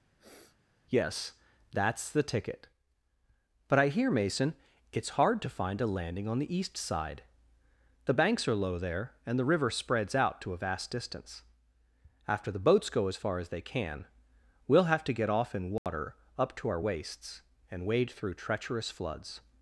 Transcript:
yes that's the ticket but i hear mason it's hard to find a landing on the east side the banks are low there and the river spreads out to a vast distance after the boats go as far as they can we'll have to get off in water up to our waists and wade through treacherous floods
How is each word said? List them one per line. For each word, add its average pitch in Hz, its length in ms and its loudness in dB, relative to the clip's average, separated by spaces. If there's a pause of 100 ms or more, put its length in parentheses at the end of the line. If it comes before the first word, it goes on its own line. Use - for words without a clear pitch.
(880)
yes - 460 -2 (360)
that's 101 380 0
the 151 140 2
ticket - 440 -4 (1000)
but 135 100 6
i 143 120 6
hear 233 200 2
mason 131 460 2 (360)
it's - 280 -2
hard 202 240 4
to - 60 -6
find 98 320 -2
a 120 60 2
landing 92 400 -2
on 113 120 0
the 147 120 -2
east 180 280 -4
side 78 460 -4 (800)
the 127 100 4
banks 185 320 2
are 123 80 4
low 92 240 0
there 90 340 -4 (100)
and 120 140 0
the 127 80 2
river 143 240 4
spreads 110 460 0
out 127 260 2
to 98 120 -4
a 87 100 -6
vast 95 260 -4
distance - 540 -8 (840)
after 104 240 -2
the 95 140 -6
boats 196 240 6
go 104 180 2
as 95 100 -2
far 95 200 -2
as 90 120 -4
they 85 120 -6
can 82 460 -6 (600)
we'll 165 220 6
have 156 140 2
to 135 100 -2
get 107 160 2
off 110 240 0
in 92 160 -4
water 87 460 -4 (240)
up 131 180 -2
to 127 120 -4
our 85 120 0
waists - 600 -4 (280)
and 90 160 -6
wade 120 260 2
through 95 240 -6
treacherous 110 540 -4
floods - 520 -8 (200)